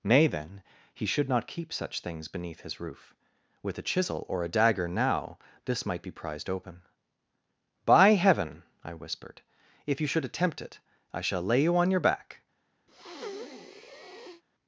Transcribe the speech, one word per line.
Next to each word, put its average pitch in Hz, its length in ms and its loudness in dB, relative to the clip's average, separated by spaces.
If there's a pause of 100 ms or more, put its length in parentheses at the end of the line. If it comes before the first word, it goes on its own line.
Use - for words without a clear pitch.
'Nay, 131 240 6
then, 92 360 -4 (300)
he - 120 -4
should 127 240 0
not 123 180 2
keep 165 240 -8
such - 300 -8
things 80 260 -8
beneath 87 340 -8
his - 180 -12
roof. - 360 -10 (480)
With 101 140 -4
a - 100 -8
chisel 175 400 -2
or 90 160 -2
a 82 60 -2
dagger 101 380 4
now, 87 500 -2 (280)
this 123 200 -4
might 90 160 -2
be 92 100 -8
prized 78 380 -8
open.' 90 320 -6 (1040)
'By 170 260 8
Heaven!' 113 520 2 (200)
I 90 100 -8
whispered, - 480 -12 (440)
'if 143 160 -2
you 151 60 -2
should 147 180 -2
attempt - 360 -2
it - 180 -12 (340)
I 90 80 -4
shall 92 200 -2
lay 113 200 4
you 170 140 2
on 175 160 4
your 185 80 2
back. - 420 0 (2250)